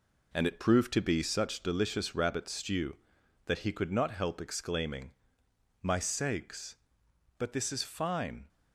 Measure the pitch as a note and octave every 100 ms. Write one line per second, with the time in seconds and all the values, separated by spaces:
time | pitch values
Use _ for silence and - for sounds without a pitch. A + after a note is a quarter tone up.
0 | _ _ _ F2 E2+ - - A#2+ A#2+ A2+
1 | F#2 E2 - - G#2+ - F#2 F2 G#2 G#2
2 | - F2 E2+ E2 - - - F#2+ D2 -
3 | _ _ _ _ - F2 G#2 - F2 G2+
4 | C#3+ G2 F2+ D#2+ E2 - - E2+ D#2+ C2+
5 | C2 _ _ _ _ _ _ _ F#2 F2+
6 | - - C#3+ F#2+ - - - - _ _
7 | _ _ _ _ A#2+ C3+ - C3 - -
8 | E3 F3 F#2 A#1+ C2+ _ _